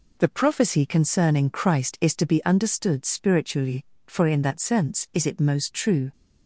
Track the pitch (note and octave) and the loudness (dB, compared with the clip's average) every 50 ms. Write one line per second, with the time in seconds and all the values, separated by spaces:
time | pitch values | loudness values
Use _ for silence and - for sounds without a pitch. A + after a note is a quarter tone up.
0 | _ _ _ _ - D3+ _ - C4 D4 D4+ - B3 - - D3+ C#3+ - - E3 | _ _ _ _ -2 -2 _ 0 0 0 2 2 0 2 2 0 0 2 2 0
1 | D#3 - - G3 E3+ D#3+ D3+ C#3+ C#3 C3+ - - - G3 E3 C3+ C3 - - - | 0 2 0 2 2 2 2 2 0 0 -2 -2 0 0 0 0 -2 -4 -4 0
2 | - D#3+ - - F3 D3+ E3 D#3 - F3 F#3 F#3+ A3+ G#3+ - - - G#3 D3 C3 | 0 0 0 0 0 0 0 0 2 2 2 2 2 -2 -4 -4 -2 -2 -2 -2
3 | - - - - - G3+ F#3 D#3+ - - - C#3+ C3+ C3 B2+ C3 - - - - | -2 -6 -8 -2 0 2 2 2 0 -2 -4 -2 -2 -2 -4 -6 -8 -12 -20 -20
4 | _ - - - F3 D#3 D#3 C#3+ C#3 C#3 C#3 - - - A#3+ A3 D#3 C3+ - - | _ -10 -2 0 2 2 2 2 0 -2 -4 -4 -4 -2 0 0 0 0 -4 -8
5 | - _ - F3+ D3 - - - D3 D3 C#3+ C#3+ - - - - - A3+ F#3 C#3 | -10 _ -6 -2 -2 -2 -2 0 0 0 0 -2 -4 -6 -8 -4 0 0 0 0
6 | C3 C3+ _ _ _ _ _ _ _ | -2 -4 _ _ _ _ _ _ _